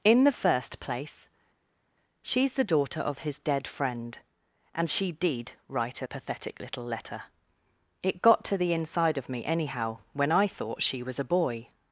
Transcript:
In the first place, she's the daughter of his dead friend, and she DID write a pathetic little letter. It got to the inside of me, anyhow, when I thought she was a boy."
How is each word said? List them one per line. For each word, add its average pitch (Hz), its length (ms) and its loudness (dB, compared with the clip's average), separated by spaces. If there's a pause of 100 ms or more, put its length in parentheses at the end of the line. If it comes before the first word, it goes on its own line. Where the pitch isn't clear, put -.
In 233 200 8
the 285 80 8
first 143 480 0
place, - 500 -6 (920)
she's 262 320 0
the 254 160 0
daughter 147 320 2
of - 180 -2
his 151 200 -4
dead 139 280 0
friend, 120 520 -4 (560)
and 165 140 0
she 190 220 0
DID 143 420 -2 (140)
write 123 360 -4
a 131 40 -4
pathetic - 540 -8
little 120 260 -8
letter. 113 400 -6 (800)
It - 200 -2
got 226 240 6
to 196 100 0
the 175 160 0
inside 165 460 0
of - 100 -6
me, 123 160 -6
anyhow, 127 540 -2 (160)
when 143 180 2
I 196 160 4
thought - 340 -6
she 127 180 -2
was 123 200 -4
a 127 120 0
boy." 123 360 0 (240)